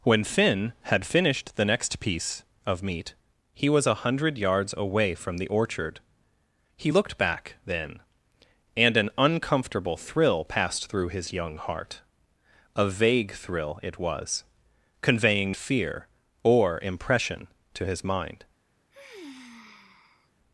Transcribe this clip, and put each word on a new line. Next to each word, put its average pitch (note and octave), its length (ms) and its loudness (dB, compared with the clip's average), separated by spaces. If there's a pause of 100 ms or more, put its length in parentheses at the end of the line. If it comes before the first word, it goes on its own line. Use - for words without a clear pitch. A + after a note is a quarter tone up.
When A2 200 6
Finn A#2 500 2 (100)
had G2 220 0
finished D#3+ 520 0
the G#2+ 80 2
next - 340 -2
piece - 440 -6 (220)
of F#2 160 -2
meat F2+ 320 -8 (400)
he - 160 0
was D3 160 4
a A#2 160 2
hundred C#3 340 0
yards G2 400 0
away G2+ 380 0
from F2 240 -8
the F2+ 120 -4
orchard. G2+ 500 -2 (760)
He - 160 -2
looked F#3 300 0
back - 380 -2 (100)
then, E2 320 -6 (800)
and A#2 200 6
an G#2+ 220 4
uncomfortable C3 800 0
thrill A#2 480 0
passed - 420 -2
through F#2 220 -2
his F#2 240 -6
young E2+ 240 -6
heart; - 460 -10 (720)
a G2+ 120 4
vague A2 440 2
thrill D2+ 500 -6
it F#2 160 -8
was, - 460 -4 (580)
conveying G#2 540 2
fear - 540 -4 (340)
or A3 400 6
impression F#2+ 640 -2 (260)
to F#2 140 -4
his F#2 180 -4
mind. F#2+ 400 -4 (2000)